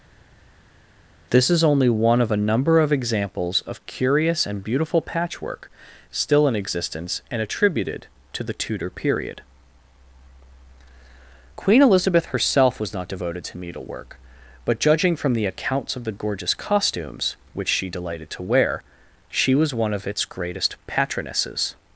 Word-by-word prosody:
This 125 Hz, +5 st, +5 dB
is 170 Hz, -1 st, +4 dB
only 140 Hz, -5 st, +5 dB
one 115 Hz, +1 st, +3 dB
of 115 Hz, -2 st, +1 dB
a 105 Hz, -1 st, +1 dB
number 130 Hz, +10 st, +4 dB
of 155 Hz, -2 st, +2 dB
examples 100 Hz, -9 st, 0 dB
of -, -, -10 dB
curious 155 Hz, +5 st, +1 dB
and 100 Hz, -1 st, -6 dB
beautiful 160 Hz, -, 0 dB
patchwork 170 Hz, +2 st, -6 dB, 0.4 s
still 150 Hz, 0 st, +3 dB
in 130 Hz, -, +1 dB
existence 90 Hz, -4 st, -4 dB
and 120 Hz, -, -3 dB
attributed 160 Hz, -, -1 dB, 0.3 s
to -, -, -4 dB
the -, -, -5 dB
Tudor -, -, -4 dB
period. -, -, -3 dB, 2.1 s
Queen 230 Hz, +8 st, +6 dB
Elizabeth 185 Hz, -7 st, +5 dB
herself 130 Hz, -3 st, +3 dB
was 110 Hz, 0 st, -4 dB
not 90 Hz, -3 st, -6 dB
devoted 90 Hz, -2 st, -6 dB
to 90 Hz, -, -9 dB
needlework, 85 Hz, -6 st, -11 dB, 0.5 s
but 120 Hz, -2 st, 0 dB
judging 165 Hz, +3 st, +4 dB
from 140 Hz, -4 st, 0 dB
the 110 Hz, -3 st, 0 dB
accounts 135 Hz, +7 st, -3 dB
of 120 Hz, -, -8 dB
the 110 Hz, -, -4 dB
gorgeous 100 Hz, -3 st, -2 dB
costumes 200 Hz, -, -1 dB, 0.2 s
which -, -, -6 dB
she 95 Hz, -, +1 dB
delighted 85 Hz, -3 st, -8 dB
to -, -, -8 dB
wear, -, -, +2 dB, 0.4 s
she 130 Hz, -, +2 dB
was 145 Hz, -1 st, +2 dB
one 110 Hz, -2 st, -1 dB
of 100 Hz, -1 st, -5 dB
its 105 Hz, -, -1 dB
greatest 90 Hz, 0 st, -3 dB
patronesses. -, -, -1 dB
115 Hz, 140 wpm, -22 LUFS, 95-150 Hz, 2.1 s, Queen